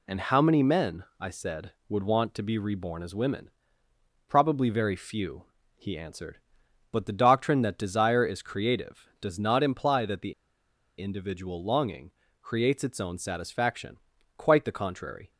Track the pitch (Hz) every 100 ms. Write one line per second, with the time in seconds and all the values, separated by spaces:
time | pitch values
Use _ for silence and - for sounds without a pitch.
0 | - 95 - 131 160 156 135 170 117 85
1 | - _ 92 - 90 78 - _ _ 104
2 | 98 110 110 - 104 110 104 98 87 82
3 | 87 98 135 117 - _ _ _ _ _
4 | _ _ _ 143 151 143 123 110 107 92
5 | - 110 90 67 - _ _ _ - 80
6 | 80 - - - _ _ _ _ _ 113
7 | 95 98 123 131 - 143 110 92 101 107
8 | 110 123 104 95 - 98 113 120 - -
9 | _ _ 104 90 107 123 143 127 147 135
10 | 107 98 101 - _ _ _ _ _ -
11 | 98 98 95 90 92 87 95 135 123 73
12 | 69 _ _ _ - 113 123 143 135 -
13 | 92 87 - 87 85 - 120 - - -
14 | _ _ _ - - 156 117 - 95 87
15 | 69 - 101